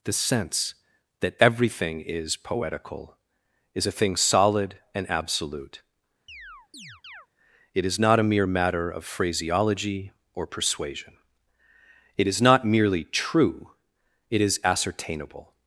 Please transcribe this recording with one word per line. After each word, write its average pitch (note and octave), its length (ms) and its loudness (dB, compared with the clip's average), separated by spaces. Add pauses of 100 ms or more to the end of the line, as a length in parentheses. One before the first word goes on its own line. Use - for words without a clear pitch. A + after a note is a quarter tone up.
The G#2 100 -4
sense - 600 -2 (460)
that F2+ 220 -2
everything A2+ 580 2
is D#2+ 380 -6
poetical D2+ 800 -8 (580)
is F#2+ 100 -2
a G2+ 60 0
thing F#2+ 240 0
solid G2+ 600 4 (200)
and F#2+ 160 -4
absolute; D#2 720 -6 (1900)
it F2+ 100 0
is F#2 140 -2
not A2 220 6
a G#2+ 100 2
mere G2+ 160 2
matter F2+ 420 0
of E2+ 160 -10
phraseology G2 1080 -2 (240)
or F2 100 -6
persuasion. - 680 -8 (1000)
It G2 120 2
is F#2+ 120 -2
not B2+ 240 6
merely G#2+ 380 2
true, - 680 0 (580)
it A2 100 0
is G2+ 220 2
ascertainable. F2 920 -4 (120)